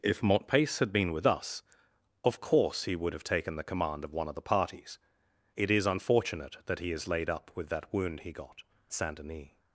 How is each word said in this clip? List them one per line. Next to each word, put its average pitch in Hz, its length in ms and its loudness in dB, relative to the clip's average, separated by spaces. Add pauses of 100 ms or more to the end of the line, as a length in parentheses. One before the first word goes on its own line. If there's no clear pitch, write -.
If 101 180 2
Montpace 117 580 4
had 110 120 2
been 98 200 2
with 80 140 -4
us, - 360 2 (600)
of - 160 2
course 113 460 2
he 95 100 -2
would 82 180 -2
have 80 100 -10
taken 87 320 -2
the 78 80 -6
command 78 400 -2
of 76 100 -10
one 80 140 -2
of 73 80 -8
the - 60 -8
parties. - 560 0 (580)
It 98 140 -2
is 104 160 4
unfortunate 95 800 0
that 87 140 -4
he 87 120 -6
is 80 160 -6
laid 85 220 -2
up 80 260 -6
with 82 140 -6
that 80 240 -6
wound 87 280 -2
he 80 100 -12
got, - 320 -14 (280)
Saint 78 240 -6
Denis." 76 320 -12 (260)